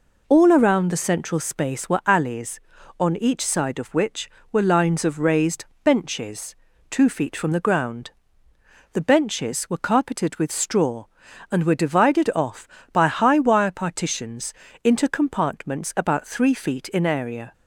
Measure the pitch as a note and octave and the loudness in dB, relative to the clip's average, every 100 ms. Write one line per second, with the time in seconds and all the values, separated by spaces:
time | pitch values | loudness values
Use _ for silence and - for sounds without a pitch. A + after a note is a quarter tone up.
0 | _ _ _ D#4+ F4 D#4+ A3 F#3+ F3+ E3+ | _ _ _ 6 8 6 6 2 0 -2
1 | - F3 - E3 - - C#3 C3 - F#3+ | -2 -2 -2 -6 -4 -6 -6 -6 -4 -2
2 | - F#3+ C3 A#2 A#2 - _ - - - | 2 2 0 -6 -10 -14 _ -20 -20 -2
3 | F3 E3 A#3 B3 - F3 C3+ B2+ - D3+ | -2 0 -2 -2 -2 -2 -2 -4 -4 -2
4 | G#3+ - - _ _ G#3+ G3 F3 E3+ E3 | -2 -4 -14 _ _ 0 2 4 2 0
5 | E3 D3+ D#3+ D#3 D#3+ - - _ - B3 | -2 0 0 2 0 -4 -14 _ 2 2
6 | - - G#2+ G#2+ - - _ _ _ - | 0 -10 -10 -12 -16 -18 _ _ _ 2
7 | F3 - C#3+ - D#3+ E3+ G#3 F3 A#2+ A#2 | 2 2 -6 -2 -2 0 0 0 -2 -8
8 | A#2+ _ _ _ _ _ _ _ _ - | -16 _ _ _ _ _ _ _ _ -4
9 | E3 D4 B3+ - A#2 C3 - - - A#3 | 2 2 2 -6 -6 -8 -8 -8 0 0
10 | - - E3+ - D#3 - - G#3+ C#3+ A#2 | 0 -4 -4 -2 -4 -4 -2 0 0 -2
11 | G#2+ _ - - - F#3 E3 D#3+ D#3 E3+ | -16 _ -20 -20 -4 -2 0 0 2 4
12 | B3 D4 D4 E3+ C3 - - - _ F3 | 4 4 0 0 -4 -6 -20 -20 _ 2
13 | D#3+ - A#3 D4+ B3 G#3+ G3+ - F3+ - | 2 2 2 4 4 2 0 -4 -8 -6
14 | E3+ - A2+ A#2 - - - - A#3 A#3+ | -6 -6 -10 -12 -14 -16 -20 -2 0 2
15 | C#4 - D4 - D3+ - - C#3 E3 - | 0 0 -2 0 -2 -4 -8 -6 -4 -4
16 | F#3 C#3+ - - C4 B3+ - B2+ - F#3 | 0 -2 -4 0 0 0 -4 -6 -4 -2
17 | E3+ D3 A#2+ A#2 A2+ _ | 0 0 -4 -10 -14 _